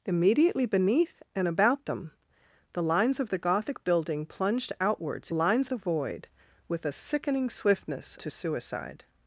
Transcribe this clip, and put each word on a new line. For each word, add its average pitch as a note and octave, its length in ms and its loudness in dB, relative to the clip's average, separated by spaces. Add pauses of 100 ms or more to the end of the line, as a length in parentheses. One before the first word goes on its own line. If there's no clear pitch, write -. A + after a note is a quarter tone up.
Immediately A3+ 600 4
beneath A3 560 2 (140)
and F#3 120 0
about G3+ 380 2
them C3 260 -6 (640)
the F3 80 -2
lines F#3 380 2
of A#3+ 100 -2
the F#3+ 80 -2
Gothic F#3+ 460 -2
building D#3+ 420 0
plunged G#3 540 -2
outwards F#3 520 -2
lines F#3+ 380 2
the C4 120 -4
void D3 500 -4 (420)
with E3+ 160 -4
a D3 80 0
sickening C4+ 560 -2
swiftness - 720 -2
to - 120 -8
suicide. B2+ 800 -6 (220)